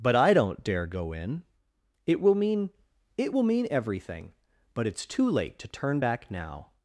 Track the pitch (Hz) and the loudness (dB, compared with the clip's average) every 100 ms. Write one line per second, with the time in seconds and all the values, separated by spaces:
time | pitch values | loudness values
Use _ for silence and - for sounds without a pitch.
0 | 120 120 156 185 101 - - 90 85 90 | 4 6 6 6 4 -2 -2 -2 -2 -6
1 | 82 80 90 165 - _ _ _ _ _ | -6 -6 -6 -8 -12 _ _ _ _ _
2 | - 170 190 196 208 214 196 _ _ _ | -2 2 4 4 0 0 -4 _ _ _
3 | _ - 277 269 226 233 240 139 110 95 | _ -4 -2 2 2 0 0 -2 -2 -6
4 | - 82 87 _ _ _ _ - 110 95 | -6 -14 -14 _ _ _ _ -4 -4 -4
5 | - - 254 139 80 - - - 139 143 | -8 -2 0 2 -2 -8 -18 -6 -4 0
6 | 123 120 - 92 80 73 - _ | 0 -2 -6 -10 -8 -12 -16 _